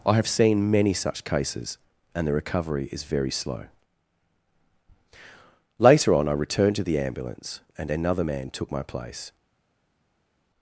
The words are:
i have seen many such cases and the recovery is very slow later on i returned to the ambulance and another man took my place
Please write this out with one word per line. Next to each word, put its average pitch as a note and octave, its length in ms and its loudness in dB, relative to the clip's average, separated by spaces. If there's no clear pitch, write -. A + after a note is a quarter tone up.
i G#2 120 4
have A2 120 2
seen G#2 440 2
many G#2 220 4
such - 300 -6
cases C#2 540 -4
and E2+ 120 -2
the C#2+ 60 -2
recovery D2+ 580 -4
is C#2+ 120 -10
very C#2 260 -4
slow B1 360 -8
later A#2 380 8
on D2 120 2
i D2 40 0
returned G2 460 0
to G#2 60 -2
the E2 140 -2
ambulance B1+ 640 -8
and D2+ 140 -6
another E2+ 340 -2
man C#2 280 -4
took - 220 -8
my C#2 120 -6
place - 500 -12